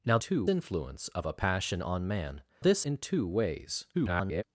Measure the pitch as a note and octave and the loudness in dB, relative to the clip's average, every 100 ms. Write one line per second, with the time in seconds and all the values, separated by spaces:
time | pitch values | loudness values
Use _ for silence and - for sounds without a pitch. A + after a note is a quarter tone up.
0 | - A2+ - E3+ A2 F#3 - F2 C2+ C#2 | 4 4 4 0 2 0 0 -4 -4 -10
1 | - - D#2+ - F#2+ F#2 - F2+ E2+ F2+ | -8 -4 -4 0 0 0 0 -2 -2 -2
2 | F#2 G#2 D2 C#2+ - _ F3+ G3 C#3+ C#3+ | 0 -2 -4 -8 -16 _ 2 2 0 -4
3 | - F#3 F#2 G2 G2+ D2+ - - - F3+ | -2 0 2 2 0 -2 -8 -10 -4 0
4 | A2+ F2 G2 - - | 2 2 0 -4 -4